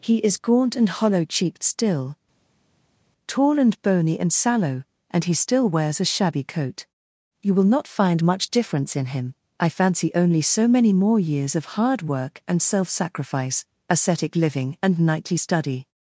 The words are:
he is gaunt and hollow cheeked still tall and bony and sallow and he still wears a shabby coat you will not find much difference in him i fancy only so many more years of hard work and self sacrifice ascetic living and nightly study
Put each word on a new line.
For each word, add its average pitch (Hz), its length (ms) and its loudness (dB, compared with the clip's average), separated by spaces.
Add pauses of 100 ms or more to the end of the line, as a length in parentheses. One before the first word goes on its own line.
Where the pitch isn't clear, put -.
he 226 140 2
is 208 200 0
gaunt 240 380 2
and 233 140 2
hollow 190 360 2
cheeked - 360 -4
still 147 560 -2 (1080)
tall 285 320 0
and 247 240 4
bony 170 380 2
and 175 120 0
sallow 165 520 -2 (260)
and 170 140 -2
he 175 100 0
still 247 340 0
wears 156 320 -2
a 190 40 0
shabby 165 400 -2
coat - 420 -6 (560)
you 202 120 0
will 196 160 4
not 269 180 2
find 170 360 2
much 180 280 0
difference 160 440 -2
in 135 120 -2
him 127 280 -6 (280)
i 165 80 2
fancy 180 440 0
only 175 280 2
so 220 260 0
many 240 240 4
more 202 280 2
years 147 360 -2
of 160 240 -4
hard 247 220 0
work 135 440 -6
and 175 160 0
self 190 280 0
sacrifice 135 720 -6 (240)
ascetic 165 480 0
living 139 460 0
and 185 180 2
nightly 160 380 0
study 143 500 -2 (200)